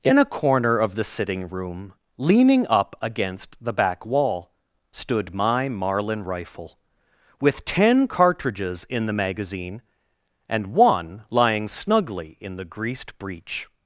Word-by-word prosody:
In 270 - +6
a 285 - +8
corner 130 - +2
of 110 -3 0
the 110 - -1
sitting 95 -3 -5
room, 95 +1 -9 0.2
leaning 245 - +6
up 100 - +1
against 95 -4 -5
the - - -4
back 90 - 0
wall, 110 -8 -1 0.4
stood 90 +1 -4
my 120 +7 +1
Marlin 105 0 -3
rifle, 90 -2 -10 0.6
with 145 0 +1
ten 240 +8 +5
cartridges 105 - 0
in 120 -3 -2
the 110 - -3
magazine 95 +1 -5 0.7
and 105 -4 -3
one 105 - +3
lying 115 -3 +3
snugly 170 - -1
in 95 -2 -10
the 95 +1 -9
greased 115 +8 -8
breech. 95 -4 -8
105 Hz, 135 wpm, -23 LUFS, 95-130 Hz, 0.7 s, a